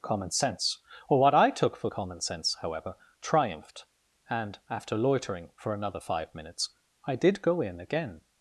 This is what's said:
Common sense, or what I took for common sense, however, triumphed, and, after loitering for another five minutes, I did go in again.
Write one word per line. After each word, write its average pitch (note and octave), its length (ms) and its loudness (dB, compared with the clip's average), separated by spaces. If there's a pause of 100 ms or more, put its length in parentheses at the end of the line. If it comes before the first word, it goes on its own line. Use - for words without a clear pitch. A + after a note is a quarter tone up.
Common G2 300 -2
sense, - 480 -2 (300)
or C#3+ 100 6
what C#3 140 8
I F#3+ 180 8
took - 240 0
for - 140 -4
common F2+ 340 -6
sense, - 400 -4
however, E2 340 -6 (260)
triumphed, G#2+ 640 0 (440)
and, A2 300 -4 (100)
after A#2 260 -4
loitering A2 600 0
for - 180 -4
another G2+ 260 -4
five E2 380 -4
minutes, D#2+ 340 -6 (360)
I C#3 100 -2
did G3+ 260 4
go E3+ 200 2
in F#2 180 -4
again. G2+ 420 -6 (200)